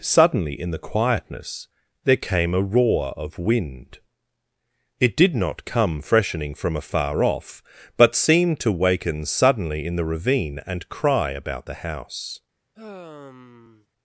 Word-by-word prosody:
Suddenly 75 -3 +3
in 85 0 -5
the 80 - -5
quietness - - -3 0.4
there 130 -1 +6
came 85 -1 -1
a 95 - +2
roar 115 +5 +2
of - - -10
wind. 85 - -3 1.0
It 125 -2 +2
did 175 -1 +6
not 95 -7 -3
come 100 -11 -1
freshening 80 -7 0
from 80 0 -3
afar 75 0 -2
off, - - -2 0.4
but 120 -1 +7
seemed 165 -1 +4
to 115 - +2
waken 90 -4 -1
suddenly 80 - +1
in 85 0 -4
the 85 - -1
ravine 80 - -2
and 90 -2 -7
cry 135 - 0
about 70 0 -8
the - - -10
house. - - -9
90 Hz, 130 wpm, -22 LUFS, 75-120 Hz, 1.0 s, but